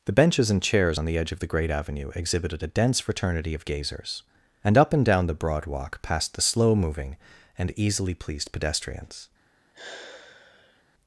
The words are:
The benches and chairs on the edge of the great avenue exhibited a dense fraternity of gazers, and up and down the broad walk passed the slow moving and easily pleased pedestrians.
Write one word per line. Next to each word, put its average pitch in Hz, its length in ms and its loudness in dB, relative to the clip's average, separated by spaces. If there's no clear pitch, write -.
The - 80 0
benches 131 360 6
and 98 140 4
chairs 85 360 2
on 78 100 -2
the 82 120 0
edge 80 140 -2
of - 80 -10
the 87 60 -4
great 80 240 -2
avenue 73 440 -6
exhibited 82 480 -4
a 78 100 -8
dense 123 280 2
fraternity 82 520 -2
of 76 120 -8
gazers, - 580 -8
and 107 160 6
up 151 140 6
and 143 120 2
down 92 220 4
the 82 80 -2
broad 78 320 -2
walk 69 360 -10
passed - 320 -4
the - 60 -10
slow 113 360 4
moving 73 400 -2
and 90 180 -2
easily 101 380 0
pleased - 380 -8
pedestrians. - 760 -6